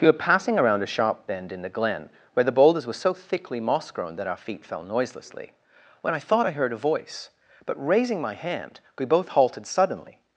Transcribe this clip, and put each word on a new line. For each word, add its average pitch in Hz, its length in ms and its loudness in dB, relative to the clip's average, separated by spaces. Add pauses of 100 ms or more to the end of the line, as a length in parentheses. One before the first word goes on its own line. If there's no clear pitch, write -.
We 165 60 8
were 156 60 8
passing 190 440 2
around 107 240 4
a 98 60 -2
sharp - 400 0
bend 92 240 -6
in 92 100 -8
the 92 80 -8
glen 95 400 -4 (240)
where 127 100 2
the 123 80 2
boulders 139 360 6
were 113 60 -6
so 185 200 -2
thickly 170 460 -6
moss 127 320 -2
grown 85 240 -8
that 98 100 -6
our 90 100 -4
feet - 300 -12
fell 85 160 -8
noiselessly, - 720 -8 (480)
when 170 120 -2
I 156 60 -4
thought 220 280 2
I 185 60 -2
heard 139 200 -2
a 113 60 -6
voice, - 540 -4 (340)
but - 180 -6
raising 208 380 0
my 104 140 -6
hand 131 440 -10 (200)
we 135 60 -2
both 170 240 2
halted 123 360 2
suddenly. 120 540 -2 (160)